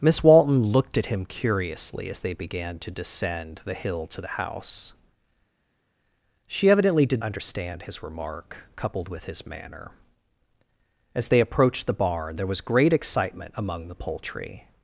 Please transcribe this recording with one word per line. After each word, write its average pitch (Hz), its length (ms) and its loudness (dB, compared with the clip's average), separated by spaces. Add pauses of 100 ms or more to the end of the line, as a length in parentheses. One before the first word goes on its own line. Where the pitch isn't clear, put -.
Miss 156 200 6
Walton 147 400 8
looked 110 340 2
at 110 80 0
him 95 200 -4
curiously 92 840 -2
as 92 120 -2
they 92 120 -4
began 87 460 -8
to - 100 -8
descend 85 760 -2
the 90 100 -6
hill 85 320 -6
to - 140 -8
the - 80 -12
house. - 680 -4 (1500)
She - 220 4
evidently 190 340 4
did 131 180 0
understand 87 600 -6
his - 200 -10
remark, 78 720 -10
coupled 95 340 -6
with 87 160 -10
his - 220 -8
manner. 80 460 -14 (1200)
As 123 140 0
they 123 120 6
approached - 460 2
the 110 80 -2
barn 82 420 -2
there 95 100 -4
was 95 140 -2
great 135 320 2
excitement 92 640 0
among 85 320 -6
the - 80 -12
poultry. - 720 -10 (160)